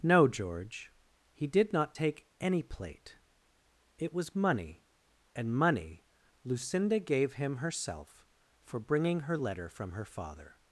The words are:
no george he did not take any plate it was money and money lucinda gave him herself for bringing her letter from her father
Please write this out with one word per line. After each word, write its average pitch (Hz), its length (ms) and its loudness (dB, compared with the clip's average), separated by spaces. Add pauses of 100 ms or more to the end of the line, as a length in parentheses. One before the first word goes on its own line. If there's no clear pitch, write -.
no 165 240 8
george 92 640 -6 (400)
he - 160 -6
did 202 240 4
not 151 240 0
take 156 340 -2 (120)
any 185 240 0
plate - 540 -12 (800)
it 160 160 -6
was 170 220 -6
money 127 500 0 (500)
and 117 200 -2
money 120 500 0 (400)
lucinda 185 540 0
gave 139 340 2
him 139 240 -4
herself 110 680 -8 (380)
for - 160 -8
bringing 160 420 0
her 156 160 -4
letter 95 340 -4
from 92 220 -8
her 104 140 -6
father 73 520 -12 (140)